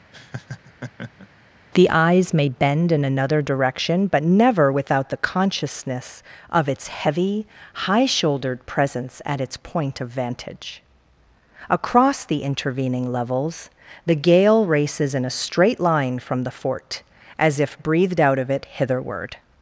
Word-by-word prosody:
The 185 Hz, +1 st, +7 dB
eyes 175 Hz, +3 st, +4 dB
may 145 Hz, -3 st, +3 dB
bend 145 Hz, +6 st, +1 dB
in 150 Hz, -3 st, +2 dB
another 135 Hz, +3 st, 0 dB
direction, 140 Hz, +7 st, 0 dB
but 155 Hz, -6 st, +1 dB
never 180 Hz, -, +5 dB
without 135 Hz, -1 st, -1 dB
the -, -, -5 dB
consciousness 150 Hz, -8 st, -3 dB, 0.3 s
of 165 Hz, -3 st, +2 dB
its 135 Hz, -1 st, -5 dB
heavy, 190 Hz, +7 st, -2 dB, 0.3 s
high 225 Hz, +7 st, +2 dB
shouldered 135 Hz, -, -1 dB
presence 130 Hz, -3 st, -3 dB
at 140 Hz, -2 st, -4 dB
its 130 Hz, -, -6 dB
point 145 Hz, -7 st, -6 dB
of 130 Hz, -, -7 dB
vantage. 125 Hz, 0 st, -9 dB, 0.9 s
Across 260 Hz, +3 st, +3 dB
the 150 Hz, -4 st, -3 dB
intervening 130 Hz, -2 st, -3 dB
levels 130 Hz, +7 st, -4 dB, 0.4 s
the 170 Hz, -, +4 dB
gale 190 Hz, +8 st, +5 dB
races 145 Hz, -3 st, 0 dB
in 130 Hz, -2 st, -2 dB
a 125 Hz, -, -5 dB
straight 180 Hz, -, +1 dB
line 145 Hz, -8 st, +1 dB
from 125 Hz, +1 st, -4 dB
the 125 Hz, -, -5 dB
fort, 130 Hz, 0 st, -7 dB, 0.4 s
as 155 Hz, -1 st, +2 dB
if 145 Hz, +1 st, -3 dB
breathed 175 Hz, +2 st, +1 dB
out 135 Hz, -3 st, +4 dB
of 130 Hz, +1 st, -4 dB
it 135 Hz, 0 st, -2 dB
hitherward. 130 Hz, -2 st, -4 dB
145 Hz, 135 wpm, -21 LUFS, 135-170 Hz, 0.9 s, The